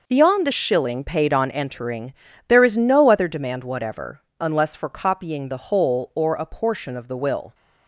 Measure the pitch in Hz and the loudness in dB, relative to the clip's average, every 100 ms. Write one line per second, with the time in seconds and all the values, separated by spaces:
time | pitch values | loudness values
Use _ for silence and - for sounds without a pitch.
0 | _ 254 320 403 302 - - 185 131 123 | _ 4 4 4 0 -2 0 0 0 -4
1 | 143 160 147 139 131 143 143 - 120 117 | -4 0 2 2 0 -4 -8 -6 -8 -6
2 | 120 - _ - _ 240 247 214 240 277 | -10 -16 _ -20 _ 6 6 2 2 6
3 | 285 208 175 147 131 127 127 127 113 - | 6 4 2 -4 -6 -6 -8 -6 -6 -8
4 | 62 - _ _ 165 156 156 - - - | -12 -14 _ _ -2 0 0 -2 -8 -4
5 | 190 190 170 147 135 131 - 202 151 123 | -2 -2 -6 -8 -8 -10 -2 0 2 0
6 | - - 156 156 - - 226 214 - 123 | -2 -2 -2 -2 -6 -4 -4 -4 -8 -10
7 | 120 127 139 113 98 _ _ _ | -8 -4 -2 -4 -6 _ _ _